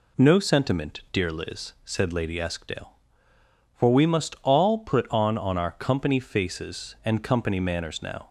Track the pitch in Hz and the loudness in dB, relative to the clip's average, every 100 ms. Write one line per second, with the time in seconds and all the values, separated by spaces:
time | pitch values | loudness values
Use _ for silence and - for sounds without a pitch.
0 | _ - 135 190 196 143 135 90 76 - | _ 4 6 6 4 0 2 -2 -4 -12
1 | - 98 87 80 - - - _ - - | -6 -2 -2 -4 -10 -10 -14 _ -10 -2
2 | 95 85 82 85 82 - - - - _ | -2 -2 -4 -4 -6 -8 -10 -12 -12 _
3 | _ _ _ _ _ _ _ _ 123 127 | _ _ _ _ _ _ _ _ 4 4
4 | 160 160 - - - 139 196 220 220 127 | 4 2 -2 -4 2 4 4 0 0 -2
5 | - 113 107 110 95 90 87 - - 135 | 0 0 0 0 -2 -2 -4 -4 -2 0
6 | 139 131 - 107 90 - 87 - - - | 0 -2 -2 -4 -4 -6 -12 -12 -16 -8
7 | 110 110 - 123 107 95 92 87 80 - | -2 -2 0 0 0 -2 -2 -2 -6 -10
8 | 92 - - | -10 -12 -14